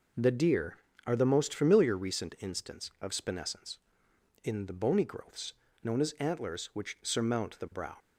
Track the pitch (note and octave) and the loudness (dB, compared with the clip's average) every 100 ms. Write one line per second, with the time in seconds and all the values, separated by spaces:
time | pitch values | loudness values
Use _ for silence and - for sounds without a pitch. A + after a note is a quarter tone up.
0 | _ - B2 B2 E3 A2 D2+ - _ _ | _ 2 2 4 4 2 0 -12 _ _
1 | - A#2+ C3 C#3 D3 - D3+ G#3+ C#3+ F#2+ | -2 2 4 4 2 2 6 6 6 2
2 | F#2+ - E2+ - G2 F2 - - - _ | -2 -4 -6 -8 -8 -8 -10 -14 -16 _
3 | G2 - - F#2 - - - - _ _ | -8 -6 -4 -4 -6 -10 -12 -16 _ _
4 | _ _ _ _ - G#2+ G2 F#2 A2 G3+ | _ _ _ _ -4 -4 -6 -2 2 2
5 | D3+ - - - - _ _ _ A#2 A#2 | 0 -6 -14 -12 -12 _ _ _ -4 0
6 | D#3 - C#3+ E3+ G#2+ E2 - G#2 G2+ - | -2 -2 -4 -2 -6 -8 -8 -8 -8 -8
7 | - - A#2 A#2 G#2 - F#2 - D#2 - | -4 0 0 0 -4 -8 -10 -8 -8 -10
8 | _ | _